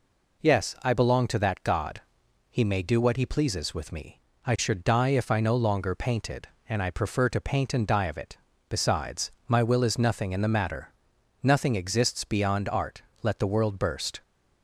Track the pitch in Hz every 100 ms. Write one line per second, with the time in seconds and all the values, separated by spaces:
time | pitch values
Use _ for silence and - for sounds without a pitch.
0 | _ _ _ _ 156 123 - - 131 123
1 | 120 127 120 107 98 92 - 85 73 -
2 | _ _ _ _ _ - 107 95 90 117
3 | 120 120 127 - 151 92 71 - - 80
4 | 82 - _ _ - 117 - 95 104 117
5 | 131 135 - 110 110 123 113 101 92 90
6 | - 117 - 64 - _ - 110 92 -
7 | 107 - 127 110 - 139 135 131 104 104
8 | 90 76 - - _ _ _ 95 - 90
9 | 60 60 - - - 120 117 123 120 113
10 | 117 - 98 92 107 110 87 71 - _
11 | _ _ _ _ 127 143 147 107 90 110
12 | 120 - - 104 101 101 98 104 85 -
13 | - _ 113 - 98 107 110 98 92 69
14 | - - _ _ _ _